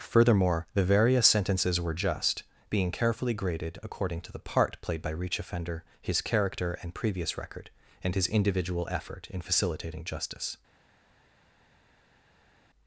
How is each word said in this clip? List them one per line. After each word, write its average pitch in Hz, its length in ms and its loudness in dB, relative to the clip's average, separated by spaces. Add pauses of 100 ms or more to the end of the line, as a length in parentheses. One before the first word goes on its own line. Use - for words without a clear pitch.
Furthermore, 98 720 6
the 98 100 4
various 113 440 4
sentences 92 520 2
were 85 140 -2
just, 82 500 -2 (260)
being 92 220 0
carefully 117 420 -2
graded 82 500 -4
according 87 380 -4
to - 100 -14
the - 80 -10
part - 420 0
played 82 200 -4
by 80 100 -4
reach 87 280 -4
offender, 85 440 -6 (180)
his - 200 -2
character 95 600 0
and 87 120 -6
previous 92 440 -2
record, - 320 -10 (340)
and 90 120 0
his 95 120 2
individual 90 640 2
effort 85 400 -6
in 87 100 -4
facilitating 80 600 -2
justice. - 540 -8 (2250)